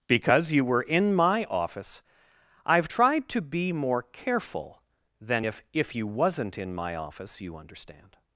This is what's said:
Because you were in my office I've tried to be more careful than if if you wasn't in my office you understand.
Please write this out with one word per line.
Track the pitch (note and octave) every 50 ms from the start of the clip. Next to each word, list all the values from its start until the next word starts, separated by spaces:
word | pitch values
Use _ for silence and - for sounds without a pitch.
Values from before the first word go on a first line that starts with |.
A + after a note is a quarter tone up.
| _
Because | - B2 A#2 - B2+ A#2+ D3 E3+ D#3
you | D#3 C#3+ C3
were | B2 B2+ A#2+
in | B2 - D#3 F3 G3+ G#3 G3
my | F3+ E3 F3 G3+ A#3 G#3
office | - - F2+ E2+ E2 - G#2 G2+ - - - _ _ _ _ _ _ _ _ _ _ _ _ _
I've | - E3 F3 D#3+
tried | - - - A#3+ C4 D4+ D#4 C4 -
to | - A#3+
be | E3 C#3 C#3+ E3+ F3+ F#3
more | E3+ D#3 C#3 B2+ B2 B2
careful | - _ - - - C4 B3 A#3 - - - D#2+ D2 D2 - _ _ _ _ _ _ _ _ _
than | A2 A2 A#2+ A2+
if | A2 A2 G#2 - _ _
if | - D#3 D3 - -
you | A#2 A2
wasn't | G#2 G#2 A#2 D#3+ F#3+ F3 D3+ A#2+ G2+ - -
in | F#2+ F#2 F2+
my | F2 E2+ F2 E2+
office | D#2+ D#2 D2+ D2+ - F#2+ G2 - -
you | G2+ F2+ D#2+
understand. | D#2+ D#2 D2+ E2 - - - D#2 D2+ D#2 F#2+ _ _ _ _ _